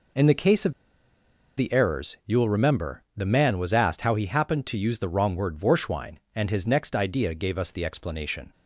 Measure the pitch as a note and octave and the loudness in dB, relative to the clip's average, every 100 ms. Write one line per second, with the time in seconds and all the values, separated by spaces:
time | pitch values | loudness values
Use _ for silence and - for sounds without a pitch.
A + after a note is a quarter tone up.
0 | _ C3 D3 C#3+ F#3 G#3 F3+ - _ _ | _ 4 4 6 4 4 2 -4 _ _
1 | _ _ _ _ _ - B2+ B2+ G#2 C#2+ | _ _ _ _ _ -4 0 2 2 0
2 | - - - A#2 A2+ G#2 C3+ A#2+ D#2 C2 | -6 -12 -2 0 2 2 2 2 -2 -10
3 | _ - G2 B2 C#3+ F#2 F2+ A2 G#2 - | _ -6 0 2 2 0 0 2 2 0
4 | A#2 G#2+ G2 C#3 D3+ D#3 - G#2+ G#2+ A#2 | -2 0 0 -2 -2 -4 -4 -2 -2 -2
5 | F#2+ F#2 G2+ F2+ F#2+ D#2 G2+ E3 - D#2 | -2 0 0 0 -4 -2 2 2 0 -6
6 | B1 D#2+ _ A2+ G2+ G#2 G2 C#3+ - A2 | -8 -16 _ -4 -2 -2 0 -2 0 -2
7 | G2 C3 G2 D#2+ F#2+ F2+ F2 - D#2+ - | -2 0 -2 -2 -4 -2 -4 -4 -6 -6
8 | F2 D#2+ D2 - - _ | -8 -6 -6 -8 -10 _